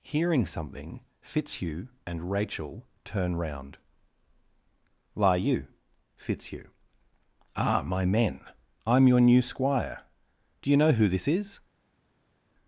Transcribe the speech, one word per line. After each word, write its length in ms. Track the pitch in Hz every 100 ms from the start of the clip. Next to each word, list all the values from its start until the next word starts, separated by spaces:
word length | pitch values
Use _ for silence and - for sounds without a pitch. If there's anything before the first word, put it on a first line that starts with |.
(Hearing 440 | - 151 175 156
something, 560 | 92 - 76 - 78 123 _ _
Fitzhugh 680 | - 151 151 - 85 78 120 _ -
and 240 | 85 87
Rachel 540 | 98 104 - 73 82 - _
turn 300 | - 107 90
round.) 420 | 85 82 71 69 - _ _ _ _ _ _ _ _ _ _ _ _ _
lie 200 | - 101 90
you 300 | 113 113 73 _ _ _ _ _
~Fitzhugh.~ 520 | - 98 - 76 - _ _ _ _ _ _ _ _
Ah, 280 | - 98 110
my 200 | 71 92
men! 360 | 92 107 107 - - _ _ _ -
I'm 200 | 127 131
your 140 | 123
new 200 | 123 123
Squire. 600 | 127 - 139 135 71 58 _ _ _ _ _ _
Do 100 | 143
you 60 | 143
know 160 | 156
who 160 | 113 104
this 180 | 92 -
is? 340 | 180 202 - _ _ _ _ _ _ _ _ _ _